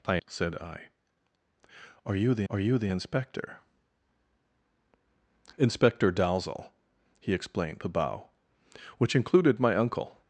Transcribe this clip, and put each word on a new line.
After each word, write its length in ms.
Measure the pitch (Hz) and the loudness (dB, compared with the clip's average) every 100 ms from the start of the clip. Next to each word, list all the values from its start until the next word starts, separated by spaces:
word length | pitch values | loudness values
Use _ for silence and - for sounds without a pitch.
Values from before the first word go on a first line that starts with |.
"I," 120 | - 90 - | 0 -2 -4
said 300 | - 87 82 | -6 -4 -4
I. 320 | 82 80 - _ _ _ _ _ _ _ _ - - - | -12 -16 -18 _ _ _ _ _ _ _ _ -20 -20 -14
"Are 120 | - 98 | -4 0
you 180 | 117 | 2
the 120 | 117 98 | 0 -2
are 120 | 104 | 0
you 180 | 104 127 | 0 0
the 120 | 104 | 0
inspector?" 720 | 92 - 131 127 - - - _ _ _ _ _ _ _ _ _ _ _ _ _ _ _ _ _ _ - - | -2 -2 -6 -6 -10 -10 -16 _ _ _ _ _ _ _ _ _ _ _ _ _ _ _ _ _ _ -20 0
"Inspector 540 | 127 - 123 - 101 | 0 4 2 4 2
Dalzell," 600 | 90 90 92 87 - - _ _ _ _ _ | 2 0 0 -4 -12 -14 _ _ _ _ _
he 140 | - | -4
explained 500 | 92 - - 80 - | -4 -2 -4 -4 -6
a 40 | 90 | -4
bow, 400 | 82 71 50 - _ _ _ _ - - - | -2 -2 -6 -16 _ _ _ _ -20 -20 -2
which 180 | 117 135 | 2 2
included 440 | 113 185 160 120 | 4 4 4 2
my 160 | 123 95 | 2 2
uncle. 420 | 120 120 - - | 0 -2 -8 -12